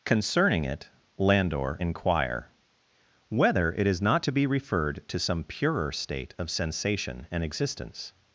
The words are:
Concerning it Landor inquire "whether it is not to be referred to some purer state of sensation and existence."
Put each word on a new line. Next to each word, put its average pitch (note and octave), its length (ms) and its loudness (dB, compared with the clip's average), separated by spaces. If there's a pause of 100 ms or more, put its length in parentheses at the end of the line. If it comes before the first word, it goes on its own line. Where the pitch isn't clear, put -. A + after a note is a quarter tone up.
Concerning A2+ 600 2
it C#2 240 -6 (280)
Landor E2+ 640 4
inquire D#2+ 680 0 (800)
"whether A2 440 4
it G2 140 2
is F#2 140 2
not A#2+ 220 2
to C#3+ 80 0
be C#3 140 2
referred F#2 640 -2
to - 100 -6
some E2+ 260 -2
purer A#2 480 -2
state - 460 -8
of E2+ 120 -6
sensation D#2+ 840 -4
and E2+ 120 -2
existence." - 680 -8 (240)